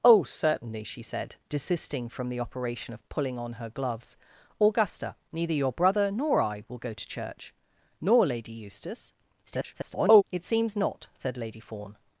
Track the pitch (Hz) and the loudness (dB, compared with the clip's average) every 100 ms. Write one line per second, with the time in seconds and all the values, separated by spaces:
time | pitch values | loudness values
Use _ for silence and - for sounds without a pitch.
0 | 247 220 135 - 156 151 117 110 104 - | 8 8 4 0 0 0 -4 -8 -10 -10
1 | - 113 110 - _ 147 - - - 139 | -6 -6 -6 -12 _ -4 0 0 0 -2
2 | 120 - 123 123 120 127 123 120 - 113 | -4 -6 -4 -4 -4 -4 -4 -4 -8 -12
3 | _ - 135 123 120 110 117 139 131 117 | _ -4 -4 -4 -8 -8 -8 -4 -4 -2
4 | - - _ - _ _ 214 208 208 - | -6 -10 _ -20 _ _ 4 4 0 0
5 | 107 - _ 160 170 151 135 123 180 202 | -6 -8 _ -4 0 2 0 4 2 4
6 | 202 202 311 208 107 104 107 123 123 110 | 0 0 2 2 2 -2 -10 -8 -6 -6
7 | - - 110 - - _ _ _ _ _ | -8 -8 -8 -10 -18 _ _ _ _ _
8 | 170 247 160 120 113 226 208 - - 233 | 4 4 4 0 -6 -12 -10 -10 -8 -8
9 | - _ _ _ - - - - - 175 | -12 _ _ _ -8 -6 -8 -10 -8 0
10 | - 220 - 180 - 226 226 208 156 - | 8 8 8 -4 0 0 0 0 -2 -2
11 | - - 135 127 113 110 - 107 101 104 | -16 -6 -6 -4 -8 -8 -10 -10 -10 -14
12 | _ _ | _ _